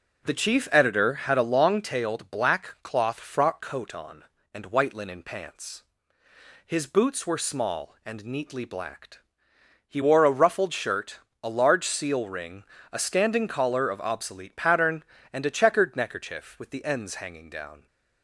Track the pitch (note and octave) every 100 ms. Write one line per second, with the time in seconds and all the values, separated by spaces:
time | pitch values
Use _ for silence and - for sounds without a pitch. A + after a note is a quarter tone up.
0 | _ _ - C#3 G#3 B3+ - D3+ B2+ G#2
1 | G#2+ C#3 - C3+ A#2 B2+ E3 G#3 G3+ B2+
2 | A2+ A2 - G#2 B2+ D#3+ - - - C3
3 | A2+ A#2 - - D3 - - C3+ G#2+ E2+
4 | D2+ D#2 - _ _ G#2+ F#2+ A#2+ C#3 G#2+
5 | G2+ F2+ - G#2+ D#2 _ - - _ _
6 | _ _ _ - - - _ E3 C#3 G3
7 | C4 - - D#3+ - C#3 G#2+ E2 D2 _
8 | A2 A2 G#2+ C3+ D3+ B2+ A2+ F#2 E2 -
9 | - - _ _ _ _ _ _ _ C#3
10 | C#3 D#3 D3+ C3+ E3+ - F#3+ - A#2+ G2
11 | - - _ _ A2+ A2+ C3 F3+ - -
12 | C#3+ C3+ G#2 F#2 E2+ F#2+ _ - - -
13 | - F3+ A3 A3+ A3 - B2+ B2+ C3 G2+
14 | A2 A2 - F#2+ F#2+ - E3 E3+ D#3+ D#3+
15 | _ - _ C3 C#3+ - A3 A3 F3 C3
16 | A#2 - - D#2+ - - - C3+ - C3+
17 | G2 - F#2 E2 D#2+ D#2 D2 D2 _ _
18 | _ _